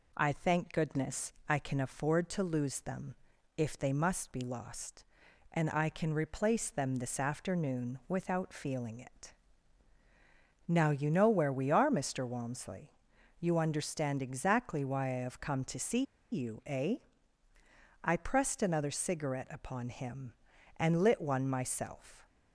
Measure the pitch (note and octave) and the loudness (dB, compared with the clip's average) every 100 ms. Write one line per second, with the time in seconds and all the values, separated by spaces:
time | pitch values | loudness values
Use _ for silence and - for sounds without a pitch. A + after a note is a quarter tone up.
0 | _ - D3 C#3+ F#3 F3 - - D3+ C#3+ | _ 0 0 2 2 2 2 -2 0 0
1 | C3 - - - - D3 - C#3 C3 - | -2 -4 -8 -12 -2 -2 0 -2 -2 -2
2 | D3+ E3 E3+ - F#3 D#3 C#3+ - - B2+ | 2 4 2 -2 0 2 0 -2 -6 -8
3 | C#3 - - _ _ - D3+ - C#3 C#3 | -8 -12 -20 _ _ -4 -2 0 0 2
4 | E3+ F#3 - C3 B2 A#2+ - - - - | 2 0 -6 -6 -6 -6 -8 -12 -12 -14
5 | - _ - _ - E3 D#3 D3+ D#3 - | -20 _ -20 _ -6 0 0 2 -2 0
6 | E3 D3+ D#3 - G#3+ A3+ - - C3+ C3 | -2 0 -2 0 2 2 0 -2 0 0
7 | B2 - C#3 D3 - F3+ D3 B2+ B2 C3 | -2 -2 -2 -2 -2 0 0 -2 -4 -8
8 | - F#3 - F#3 F#3 - D3 C3 A#2 A#2 | -4 -4 0 -4 -4 -8 -4 -4 -6 -10
9 | B2+ - - - _ _ _ _ _ _ | -16 -18 -20 -20 _ _ _ _ _ _
10 | _ _ - _ _ _ - E3+ D#3 C#3+ | _ _ -20 _ _ _ 2 4 6 4
11 | D3 E3+ G#3+ G3 C#3+ C3 C3+ F3 D4 G3+ | 2 6 6 6 2 2 4 4 4 2
12 | - - B2 A#2+ A#2 B2+ - F#2+ D3 _ | 0 -4 -4 -4 -6 -8 -10 -12 -16 _
13 | _ _ _ _ E3+ E3+ D#3+ D3+ - - | _ _ _ _ 0 2 2 0 -4 -2
14 | D3 C#3 B2+ C3 F#3+ A3+ - D3+ C3+ C3+ | 0 0 -4 -2 2 2 0 -4 -2 -2
15 | C3+ B2+ B2+ - - C3+ C3 C3 - A#3 | -2 -2 -4 -8 -4 -4 -4 -6 -2 0
16 | C4+ _ _ F#3+ A#2+ G#2+ - C3+ D3+ C4+ | -2 _ _ -4 -4 -8 -6 -2 0 -2
17 | _ _ _ _ _ _ _ - - - | _ _ _ _ _ _ _ -20 -20 -6
18 | - E3+ - C4 C#4 - G3 D#3 D3 - | -2 0 2 2 2 0 0 2 0 -2
19 | - E3+ D3 C3 - D3 - B2+ A#2+ - | -2 -2 -2 -4 -6 -12 -8 -6 -6 -6
20 | B2 C3 B2+ - - - - - E3 E3+ | -8 -8 -12 -16 -20 -20 -20 0 2 6
21 | G#3 A#3 D#3 C3 C3+ C3 B2+ - G2+ - | 6 4 2 0 0 0 -2 -4 -6 -8
22 | - - - _ _ | -18 -20 -20 _ _